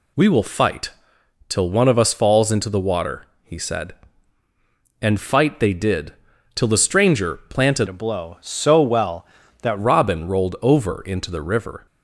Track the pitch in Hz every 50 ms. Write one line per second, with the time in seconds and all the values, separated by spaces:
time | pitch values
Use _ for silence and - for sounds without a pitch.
0 | _ _ _ - 185 214 175 113 - - - - 135 98 - - - - _ _
1 | _ _ _ _ _ _ _ _ _ _ - 104 92 87 92 113 127 131 120 117
2 | 113 - - - 117 104 107 110 113 101 110 104 - 110 104 101 92 95 90 87
3 | 85 73 64 - - _ _ _ _ _ 85 85 - - 87 85 80 87 - _
4 | - - _ _ _ _ _ _ _ _ _ _ _ _ _ _ _ _ _ _
5 | 107 107 107 101 - - - 135 156 151 - - 117 104 98 85 107 107 95 78
6 | 73 71 - _ _ _ _ _ _ _ _ - 139 110 110 98 - - - 190
7 | 202 190 156 110 95 85 69 - - _ - - 131 139 139 - 107 95 92 90
8 | 110 113 107 92 82 82 85 _ - - - - - 147 156 165 147 120 117 117
9 | 107 90 85 85 _ _ _ _ _ _ _ _ - 120 107 101 101 120 151 165
10 | 139 101 87 80 80 87 95 95 92 92 87 - - 123 147 151 110 92 76 -
11 | - 92 95 92 - - 87 78 73 82 104 117 - - - - - _ _ _